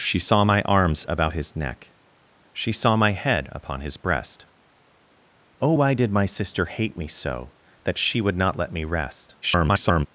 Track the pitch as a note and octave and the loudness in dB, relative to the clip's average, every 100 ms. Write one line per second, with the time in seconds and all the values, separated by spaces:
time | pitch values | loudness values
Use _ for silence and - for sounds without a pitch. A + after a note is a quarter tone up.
0 | - F#2 - G#2+ G#2 G2+ - G2 F2+ D2+ | 0 -2 2 4 4 2 4 4 4 0
1 | - D#2+ D#2 D#2+ D2+ D#2+ C#2+ - - _ | -4 -2 -2 -2 -6 -6 -6 -8 -18 _
2 | _ _ _ _ _ - - G#2+ A#2+ A2 | _ _ _ _ _ -6 -4 0 2 4
3 | G#2+ F#2+ C#3 F#2+ C2+ - - C#2 D2 - | 2 2 -2 -2 -4 -12 -10 -8 -8 -6
4 | F#2 C#2 - - - _ _ _ _ _ | -2 -2 -4 -16 -20 _ _ _ _ _
5 | _ _ _ _ _ _ C#3 D#3 C#3 B2+ | _ _ _ _ _ _ 0 2 2 2
6 | A#2 G2+ G2 - G2+ - F2 - A2 - | 2 2 0 -2 -4 -2 -4 -2 -4 -4
7 | D#2 - C#2 B1 C2 _ _ _ - F2+ | -8 -6 -6 -6 -10 _ _ _ -6 -2
8 | - B2 G2+ F2+ F#2+ - E2+ E2+ D#2 E2 | -2 0 0 2 0 0 -6 -4 -4 -4
9 | C#2 - - - - F2 D#2+ G2 - E2+ | -4 -10 -16 -8 0 4 4 2 4 2
10 | D2 | 2